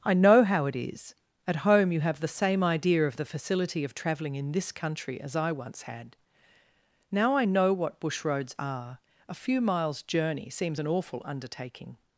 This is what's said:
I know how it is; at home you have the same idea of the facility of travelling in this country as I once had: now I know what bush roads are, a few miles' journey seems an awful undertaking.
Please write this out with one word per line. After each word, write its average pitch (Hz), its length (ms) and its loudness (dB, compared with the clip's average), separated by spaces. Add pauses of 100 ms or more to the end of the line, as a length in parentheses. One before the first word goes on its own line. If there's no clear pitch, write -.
I 208 120 4
know 202 280 10
how 185 220 2
it 139 100 -4
is; - 380 -8 (320)
at 170 120 0
home 196 340 6
you 165 80 0
have 151 220 -2
the 160 60 -2
same 190 360 0
idea 165 420 4
of 139 120 -4
the 147 80 -4
facility 175 580 -4
of 135 100 -6
travelling 151 400 -4
in 139 180 -4
this 180 200 -2
country 156 500 -6
as 135 140 -10
I 160 160 0
once 127 320 -10
had: 117 340 -14 (960)
now 226 260 2
I 262 80 2
know 190 260 4
what 175 280 -2
bush - 260 -6
roads 139 320 -2
are, 127 400 -8 (320)
a 170 60 -10
few 254 260 -2
miles' 170 400 0
journey 160 480 -2
seems 156 320 -4
an 151 80 -4
awful 170 380 -4
undertaking. 127 720 -10 (200)